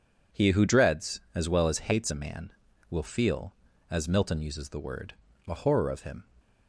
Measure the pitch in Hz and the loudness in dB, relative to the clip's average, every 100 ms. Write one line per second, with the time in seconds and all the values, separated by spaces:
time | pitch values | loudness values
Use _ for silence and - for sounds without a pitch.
0 | _ _ _ - 101 95 104 120 110 78 | _ _ _ 2 4 6 6 6 4 2
1 | - - _ 90 82 87 82 76 - 110 | -6 -12 _ -4 0 2 2 0 0 -2
2 | - 73 78 - 85 _ _ _ _ 85 | 0 -6 -8 -10 -14 _ _ _ _ -6
3 | - - 117 69 92 _ _ _ _ 87 | -4 -2 0 0 -6 _ _ _ _ -4
4 | 78 98 98 82 76 76 69 78 67 65 | 2 0 2 -2 -4 -8 -10 -10 -8 -10
5 | - - _ _ - 85 143 143 71 67 | -12 -18 _ _ -12 -2 0 2 0 -4
6 | 71 67 - _ _ _ | -8 -14 -16 _ _ _